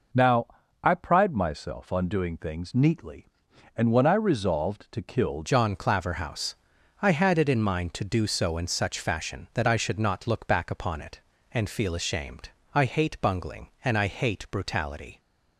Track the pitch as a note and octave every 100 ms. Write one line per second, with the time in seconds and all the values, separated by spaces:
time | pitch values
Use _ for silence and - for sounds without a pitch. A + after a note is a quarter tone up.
0 | _ B2+ B2+ A#2+ - _ _ _ D#3 F3+
1 | - F3 G#3 B2 E2+ D2 - A#1+ - F#2
2 | F2+ F#2+ F2 E2 E2 D#2+ F2+ B2 D3+ D#3+
3 | D#2 - _ _ _ - - - A#2 A#2
4 | C#3 G#3 G#3+ B2+ G2 D#2 E2 G#2 - -
5 | - - F2+ C#2+ D#2+ C3 A2 F#2+ - G2
6 | F2 E2 D#2 - - - _ _ _ _
7 | G3+ D3+ F#3+ D#3+ D3 A#2+ G#2 F2+ F2 -
8 | G2+ A#2 G#2 - F#2 E2 F2 - F#2 -
9 | - D#2+ - - F2+ - A#2 A2+ - G2+
10 | A2 F#2 - A2 - F#2+ - - F2+ D#2+
11 | - - _ _ _ B2 E2 - G2 E2+
12 | - F2 C2 B1 - _ _ D3 C3+ -
13 | D#3 - A2 F#2 - G#2+ - _ C3 G#2+
14 | G2 - C3 F#2 - G#2 - F#2+ D2+ D2
15 | - - _ _ _